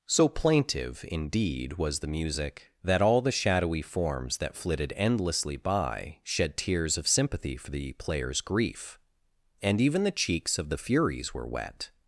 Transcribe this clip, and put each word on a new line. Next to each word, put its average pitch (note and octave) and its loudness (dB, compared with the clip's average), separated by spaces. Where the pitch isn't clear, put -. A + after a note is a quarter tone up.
So - 6
plaintive, C3+ 2
indeed, D2+ -2
was D2+ 0
the D#2 -4
music, D2+ -4
that F#2 2
all A#2 6
the C3 2
shadowy F2 2
forms C#2+ -2
that - -4
flitted D2+ -2
endlessly F#2+ 0
by C#2 -2
shed - -2
tears E2 0
of F2 -4
sympathy D2 0
for - -12
the C#2 -6
player's C2 -2
grief, - -2
and G#2 2
even D3 4
the G3+ 2
cheeks - 0
of D2+ -4
the D2+ -2
Furies A2+ 0
were A#1+ -6
wet. - -8